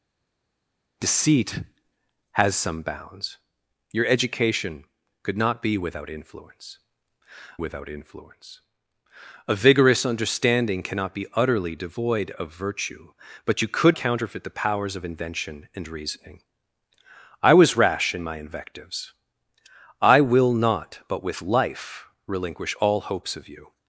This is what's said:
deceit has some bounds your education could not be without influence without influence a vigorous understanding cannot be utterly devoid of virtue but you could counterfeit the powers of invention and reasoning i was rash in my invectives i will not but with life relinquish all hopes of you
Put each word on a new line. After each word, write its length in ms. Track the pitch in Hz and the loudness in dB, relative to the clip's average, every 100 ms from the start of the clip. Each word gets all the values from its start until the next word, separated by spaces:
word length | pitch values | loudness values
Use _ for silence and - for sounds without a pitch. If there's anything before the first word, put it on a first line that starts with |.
| _ _ _ _ _ _ _ _ _ _ | _ _ _ _ _ _ _ _ _ _
deceit 640 | 107 - 160 147 104 - - _ _ _ _ _ _ | -2 0 4 4 2 -8 -12 _ _ _ _ _ _
has 240 | - 101 - | 2 2 2
some 260 | 92 82 | -4 -6
bounds 540 | 80 73 76 98 - - _ _ _ _ _ | -8 -10 -14 -12 -14 -14 _ _ _ _ _
your 120 | 110 117 | -4 0
education 760 | 123 127 - 113 107 95 73 71 _ _ _ | 0 0 0 0 0 -6 -10 -18 _ _ _
could 140 | - 98 | -6 0
not 260 | 113 117 | 0 0
be 160 | 113 104 | -2 -2
without 320 | 85 76 76 | -4 -8 -10
influence 680 | 78 - - - _ - - _ _ _ _ _ - - - | -12 -14 -18 -20 _ -20 -20 _ _ _ _ _ -20 -20 -10
without 340 | 80 73 71 | -8 -8 -12
influence 720 | 73 - - 73 _ - - _ _ _ _ _ - - - - | -14 -14 -18 -20 _ -20 -20 _ _ _ _ _ -20 -20 -16 -4
a 80 | 104 | 6
vigorous 480 | 120 135 131 120 | 6 8 6 4
understanding 800 | 131 113 110 - 123 120 117 92 | 0 -2 -4 0 2 2 0 -4
cannot 320 | - 98 95 | -4 -4 -4
be 120 | 98 98 | -6 -4
utterly 440 | - 127 113 87 78 | 0 0 0 -2 -6
devoid 560 | 90 98 117 113 92 | -10 -6 -2 -2 -4
of 200 | - 85 | -8 -10
virtue 600 | 82 98 - - - 87 _ - - - | -6 -8 -6 -10 -10 -20 _ -20 -8 -2
but 160 | 110 | -2
you 60 | 110 | -2
could 280 | - 165 170 | 4 4 4
counterfeit 480 | 123 120 113 101 | -2 -2 -4 -8
the 140 | 95 - | -12 -4
powers 400 | 107 104 101 95 | -2 -2 -4 -6
of 80 | 87 | -8
invention 640 | 80 82 82 - 73 - | -8 -8 -8 -10 -12 -14
and 140 | - 82 | -12 -10
reasoning 540 | 80 76 - - 82 _ _ _ _ _ _ _ - - _ | -8 -10 -10 -18 -20 _ _ _ _ _ _ _ -20 -20 _
i 120 | - | 6
was 240 | 170 160 - | 8 8 6
rash 360 | 101 78 - | 2 2 -4
in 100 | 90 | -6
my 120 | 82 80 | -8 -10
invectives 760 | 76 80 - 76 78 - - _ _ _ _ _ _ - - _ | -10 -12 -14 -20 -14 -14 -14 _ _ _ _ _ _ -20 -20 _
i 180 | 107 135 | 6 6
will 320 | 135 123 127 | 8 6 4
not 480 | 117 117 95 76 - _ | 4 2 0 -6 -20 _
but 160 | 95 | -6
with 180 | 90 - | -6 -8
life 680 | 85 120 95 - - - - _ - | 0 0 0 -6 -16 -18 -20 _ -6
relinquish 480 | 95 90 85 87 - | -4 -4 -6 -8 0
all 180 | 104 104 | 0 0
hopes 360 | - 95 - 78 | -2 -6 -6 -12
of 100 | 71 | -14
you 240 | 73 73 _ | -20 -20 _